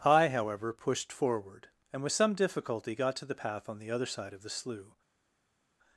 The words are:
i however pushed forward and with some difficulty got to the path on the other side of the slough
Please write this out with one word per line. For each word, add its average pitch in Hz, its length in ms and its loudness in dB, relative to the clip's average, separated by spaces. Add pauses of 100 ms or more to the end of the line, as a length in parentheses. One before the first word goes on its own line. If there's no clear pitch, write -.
i 156 260 8
however 110 440 -2
pushed - 400 -2
forward 107 540 -2 (260)
and 135 80 -6
with 139 100 -2
some 220 220 4
difficulty 131 640 0
got 131 220 0
to - 80 -10
the 135 100 -4
path 107 340 -6
on 107 80 -8
the 110 140 -8
other 123 160 0
side 101 260 -8
of 98 80 -16
the 104 80 -12
slough 104 460 -8 (1000)